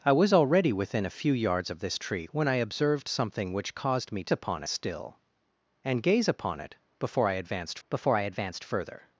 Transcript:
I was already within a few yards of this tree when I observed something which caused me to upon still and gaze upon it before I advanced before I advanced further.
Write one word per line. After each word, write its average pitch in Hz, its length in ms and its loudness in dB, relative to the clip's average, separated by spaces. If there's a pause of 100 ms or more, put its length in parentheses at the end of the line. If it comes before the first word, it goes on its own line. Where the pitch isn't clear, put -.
I 143 100 6
was 196 200 6
already 160 400 6
within 98 320 0
a 90 60 -4
few 147 220 0
yards 95 360 0
of 85 80 -6
this 90 220 -4
tree 85 320 -6
when 151 160 0
I 131 80 0
observed 139 520 0
something 104 460 -2
which 98 220 -4
caused 131 360 -2
me 98 120 -6
to - 100 -2
upon 80 360 -4
still - 480 -8 (680)
and 127 200 -2
gaze 208 260 2
upon 85 320 -4
it - 140 -14 (240)
before 120 300 2
I 95 120 0
advanced 87 380 -8 (100)
before 131 280 0
I 101 120 0
advanced 95 360 -6
further. - 400 -6 (160)